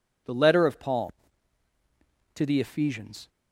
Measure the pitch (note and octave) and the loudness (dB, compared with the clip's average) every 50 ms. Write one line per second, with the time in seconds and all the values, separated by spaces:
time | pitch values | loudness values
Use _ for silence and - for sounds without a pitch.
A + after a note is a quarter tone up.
0 | _ _ _ _ _ - B2 A#2+ D3 D#3 D#3+ F3 E3+ C#3+ - - - C#3 C3 A#2+ | _ _ _ _ _ -8 -2 4 4 6 6 6 4 2 0 -4 -6 -4 -4 -4
1 | G#2 F2 _ _ _ _ _ _ _ _ _ _ _ _ _ _ _ _ _ _ | -4 -8 _ _ _ _ _ _ _ _ _ _ _ _ _ _ _ _ _ _
2 | _ _ _ _ _ _ _ - D#3 C#3 C#3+ C#3 A#2 - - D3+ D3+ D3 B2+ A2 | _ _ _ _ _ _ _ -4 -2 0 0 -2 -2 -4 -4 -2 -2 -2 -4 -6
3 | G#2 G2+ G#2+ - - _ _ _ _ _ | -12 -14 -16 -18 -20 _ _ _ _ _